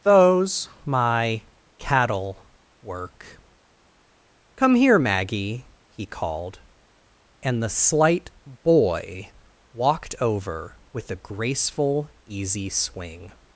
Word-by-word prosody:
Those 185 -2 +5 0.2
my 115 -4 0 0.3
cattle 100 -8 -1 0.3
work. 90 0 -13 1.2
Come 260 -1 +4
here, 245 -2 +7
Maggie," 105 - -2 0.2
he - - -12
called, 85 +4 -8 0.9
and 125 -3 -1
the 115 - -3
slight 155 - +3 0.3
"boy" 165 -1 +1 0.4
walked - - -1
over 100 -9 -4
with - - -10
a 95 - -9
graceful, 140 +7 -2 0.2
easy 100 -1 -5
swing. 90 -2 -5
115 Hz, 90 wpm, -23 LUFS, 95-150 Hz, 1.2 s, here